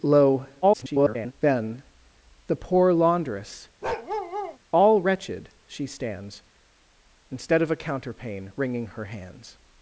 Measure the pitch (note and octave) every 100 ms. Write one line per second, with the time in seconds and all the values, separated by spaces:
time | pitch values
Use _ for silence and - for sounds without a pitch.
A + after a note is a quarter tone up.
0 | D3 D3 C#3 C3+ C3 - F#3+ G#3+ - C#3
1 | C#3+ A#2 A2 - D3+ B2+ A2 A#2+ - _
2 | _ _ _ _ - D#3+ - F3+ F3+ E3+
3 | E3 F3 C#3+ G2 G#2 - - _ - A#4+
4 | B3 G#4 F4 G4 F#4 - _ E3 G#3 G#3+
5 | F3+ F#3+ - F#2 - _ _ - C#3 -
6 | A#2+ F#2+ G2+ - _ _ _ _ _ _
7 | _ _ _ B2+ - E3 D#3+ D#3 - C3+
8 | B2 A2+ B2 G2 F#2+ - C3 A#2+ A2+ A2+
9 | G2+ A2 F2+ - A#2 - _ _